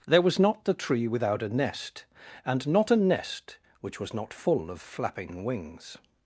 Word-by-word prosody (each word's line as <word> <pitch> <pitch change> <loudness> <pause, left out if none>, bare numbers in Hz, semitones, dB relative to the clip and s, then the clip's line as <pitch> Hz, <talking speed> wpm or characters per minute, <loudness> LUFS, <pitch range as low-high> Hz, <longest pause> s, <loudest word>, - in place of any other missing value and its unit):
There 170 +5 +8
was 180 +1 +2
not 210 +3 +4
the 195 - +3
tree 120 -9 -1
without 115 -2 0
a 110 - -3
nest, 125 +5 -3 0.4
and 130 +2 -2
not 210 +8 +4
a - - +9
nest 190 -5 0 0.2
which - - -9
was - - -7
not - - -7
full 80 +2 0
of 90 - -12
flapping 90 -1 -7
wings. 115 -10 -7
130 Hz, 180 wpm, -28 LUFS, -, 0.4 s, a